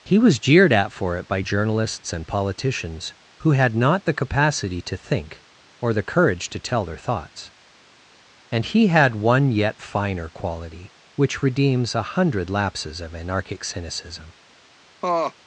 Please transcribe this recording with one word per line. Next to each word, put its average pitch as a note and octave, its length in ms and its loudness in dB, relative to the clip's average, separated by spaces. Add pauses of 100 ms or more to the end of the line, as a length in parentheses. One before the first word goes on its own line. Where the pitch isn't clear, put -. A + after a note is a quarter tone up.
He F#3 140 4
was A3 220 6
jeered D#3 340 6
at G#2 180 2
for F2+ 260 -4
it F2+ 100 -8
by F#2+ 140 -2
journalists G#2+ 720 -2
and E2 120 -6
politicians G2 880 -4 (260)
who D#3+ 120 2
had B2+ 240 4
not C#3+ 300 2
the D#3 80 0
capacity B2+ 680 -2
to - 140 -8
think D#2+ 480 -6 (380)
or A#2 120 0
the G#2 100 0
courage A#2 460 0
to - 100 -8
tell A2 260 -2
their D#2+ 120 -10
thoughts. - 540 -8 (1000)
And A2+ 140 -2
he A3 220 4
had D3 280 4
one B2 360 2
yet G#2 280 0
finer G2 480 -4
quality E2 640 -10 (240)
which - 260 0
redeems C3 520 0
a A2 80 -2
hundred G#2+ 480 -2
lapses F#2+ 520 -4
of D#2+ 120 -12
anarchic F#2 500 -6
cynicism. D#2+ 720 -12 (1120)